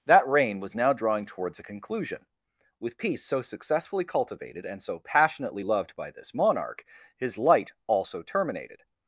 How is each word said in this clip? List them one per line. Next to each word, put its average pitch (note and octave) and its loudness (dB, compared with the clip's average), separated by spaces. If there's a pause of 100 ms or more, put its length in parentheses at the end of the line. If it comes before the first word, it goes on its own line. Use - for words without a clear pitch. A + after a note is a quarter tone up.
That D3+ 8
reign C3 4
was F#2+ -8
now B2 4
drawing G#2+ 0
towards F2+ -6
a - -16
conclusion. D3 -6 (540)
With A#2 -8
peace, - -4
so C3+ -2
successfully - -4
cultivated, G2+ -4
and G2 -8
so F2 -6
passionately C#3 0
loved G2 0
by D2+ -8
this - -14
monarch, A#2+ -2 (320)
his B2 -6
light B2+ 4 (140)
also F#2+ -2
terminated. F2+ -6 (240)